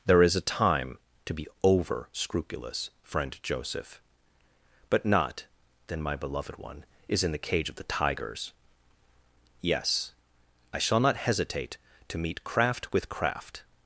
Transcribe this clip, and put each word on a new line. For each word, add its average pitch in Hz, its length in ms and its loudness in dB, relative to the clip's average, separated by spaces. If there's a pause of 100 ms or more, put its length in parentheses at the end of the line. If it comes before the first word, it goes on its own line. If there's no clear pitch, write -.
There 90 180 10
is 87 120 6
a 92 60 0
time 71 560 0 (280)
to - 80 -4
be 78 140 -6 (160)
over 90 480 4
scrupulous, - 800 -6 (140)
friend 67 400 -4
Joseph, - 560 -6 (880)
but - 160 2
not 87 400 2 (420)
then 80 140 -4
my 73 140 -2
beloved 71 420 -6
one - 280 -14 (220)
is 92 160 2
in 85 80 2
the 76 60 -4
cage 80 320 -2
of - 60 -12
the - 80 -14
tigers. - 680 -4 (1080)
Yes, - 520 -2 (600)
I 82 60 -4
shall 113 200 2
not 127 180 2
hesitate 87 600 -2 (300)
to - 100 -6
meet 82 260 -4
craft - 500 0
with - 160 0
craft." - 540 -4 (220)